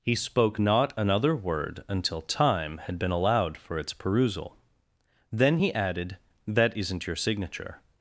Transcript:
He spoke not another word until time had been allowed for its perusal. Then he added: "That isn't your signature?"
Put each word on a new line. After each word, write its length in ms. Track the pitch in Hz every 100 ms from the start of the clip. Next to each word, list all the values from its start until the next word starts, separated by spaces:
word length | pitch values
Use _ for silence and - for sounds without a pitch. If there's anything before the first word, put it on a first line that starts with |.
He 120 | -
spoke 440 | 117 - - 110 107
not 360 | 104 110 139 -
another 380 | 101 101 143
word 480 | 151 92 78 73 78 -
until 320 | 98 - 82
time 580 | - - 147 92 78 80
had 200 | - 90
been 120 | 92
allowed 460 | 87 95 117 85 78
for 220 | - 82
its 140 | 73
perusal. 640 | - 95 107 127 90 73 _ _ _ _ _ _ _ _
Then 260 | 110 135 165
he 160 | 190
added: 460 | - 95 87 90 95 _ _ -
"That 300 | 107 117 113
isn't 300 | 90 90 -
your 100 | 80
signature?" 640 | - 101 92 - 92 - _ _